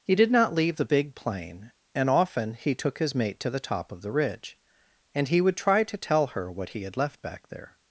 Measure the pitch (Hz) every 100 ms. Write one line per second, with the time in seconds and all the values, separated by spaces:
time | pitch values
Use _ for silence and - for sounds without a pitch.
0 | - 185 226 247 233 165 165 160 143 143
1 | 147 - - 98 82 90 110 _ _ 139
2 | 135 139 180 - 110 113 156 127 143 -
3 | 156 127 107 - 127 131 - 98 - 90
4 | 101 135 139 - - - _ _ _ _
5 | _ 143 135 175 185 185 - 202 220 202
6 | - 156 139 - 92 90 90 110 98 120
7 | 143 - 85 87 _ - - _ _